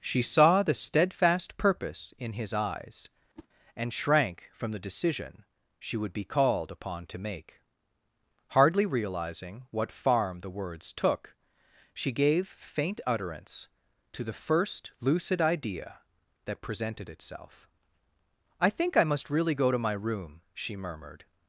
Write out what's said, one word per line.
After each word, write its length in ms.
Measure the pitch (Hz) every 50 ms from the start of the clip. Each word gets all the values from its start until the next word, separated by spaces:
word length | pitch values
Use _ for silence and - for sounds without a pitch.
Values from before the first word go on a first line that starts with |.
| -
She 200 | - - 127 123
saw 400 | - - 160 151 165 180 196 196
the 100 | 160 143
steadfast 840 | - - - - 151 175 190 - - 185 170 175 185 - - -
purpose 540 | - - 202 180 - 98 78 82 - - - -
in 160 | _ 127 113 104
his 220 | 110 113 92 107
eyes, 540 | 107 107 98 85 - - - - - - - _ _ _ _ _ - - _ _ _ _ - _
and 200 | - 120 120 -
shrank 560 | - - 147 147 151 127 95 90 - - -
from 220 | _ - - 110 107
the 120 | 101 90
decision 600 | 98 - - - 170 151 - 85 67 - - _ _ _ _ _ _ _ _
she 160 | - - 123
would 160 | 110 107 101
be 140 | 90 107 101
called 460 | _ - 147 139 131 110 92 82 -
upon 340 | - _ - 98 87 85 85
to 100 | - -
make. 440 | 95 98 107 98 78 - - - _ _ _ _ _ _ _ _ _ _ _ _ _ _ _ _ _ _ _
Hardly 360 | - 131 139 160 170 202 214
realizing 800 | 190 143 120 104 98 92 87 82 85 85 - 95 90 98 123 127 _
what 220 | - 107 110 - -
farm 460 | - - 135 123 117 104 95 90 87
the 100 | 90 95
words 420 | 90 101 98 90 85 85 - -
took, 460 | - - - 175 104 - - - _ _ _ _ _ _ _ _ _ _ _ _ _
she 180 | - - 139
gave 380 | 117 139 139 147 156 175 190 -
faint 500 | - _ - - - - 143 175 208 - -
utterance 600 | 127 117 107 98 87 80 80 - - - - - _ _ _ _ _ _ _ _ _
to 140 | - - 117
the 80 | 110 104
first 580 | - - - 156 165 196 - - - - - _ _
lucid 400 | 117 131 156 180 - - 190 165
idea 640 | 165 156 175 156 - 110 92 78 71 - - - _ _ _ _ _ _ _ _ _
that 180 | 101 104 _
presented 460 | - - 107 - 113 110 113 - 95
itself. 640 | - 80 - - - - - 87 - - - - _ _ _ _ _ _ _ _ _ _ _ _ _ _ _ _ _ _ _
"I 100 | 170 202
think 280 | - - 339 359 -
I 80 | 254 170
must 240 | 156 147 139 - -
really 260 | 143 156 165 165 156
go 160 | 135 135 127
to 80 | 127 120
my 140 | 117 107 107
room," 480 | 101 101 113 113 101 87 78 76 82 _ _ _
she 220 | - - - 107
murmured. 480 | 98 95 90 80 78 76 73 76 76 - _ _ _ _